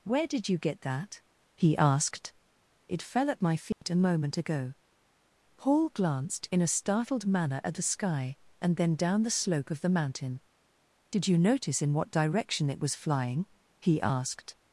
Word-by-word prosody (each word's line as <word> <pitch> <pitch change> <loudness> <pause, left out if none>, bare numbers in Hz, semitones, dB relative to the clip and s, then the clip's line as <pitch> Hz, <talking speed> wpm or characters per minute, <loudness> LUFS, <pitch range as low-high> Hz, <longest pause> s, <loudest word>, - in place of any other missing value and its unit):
"Where 270 +10 +1
did 260 -9 -3
you 185 - +3
get 160 -2 -3
that?" 140 +9 -6 0.3
he 160 -4 +4
asked. 145 0 +2 0.5
"It 175 -2 -5
fell 260 +4 0
at 280 - -3
my 165 -3 +3
feet 200 +3 -6
a 175 - -1
moment 170 -5 +2
ago." 145 -6 -3 0.8
Paul 300 +4 +3
glanced 165 - -2
in 180 -1 +3
a 170 - +3
startled 210 - 0
manner 165 -8 +1
at 165 - -4
the 180 - -7
sky, 150 - -1 0.2
and 175 -1 +1
then 170 -2 +2
down 180 +7 +2
the 235 - -1
slope 170 -9 +1
of 150 -4 -5
the 180 - 0
mountain. 135 -6 -1 0.7
"Did 205 -7 0
you 180 -3 +5
notice 180 - +3
in 145 -1 +2
what 155 - -1
direction 155 -1 +1
it 135 - -5
was 145 -3 0
flying?" 140 +3 -2 0.3
he 165 -5 +2
asked. 130 0 -2
170 Hz, 175 wpm, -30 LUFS, 145-200 Hz, 0.8 s, you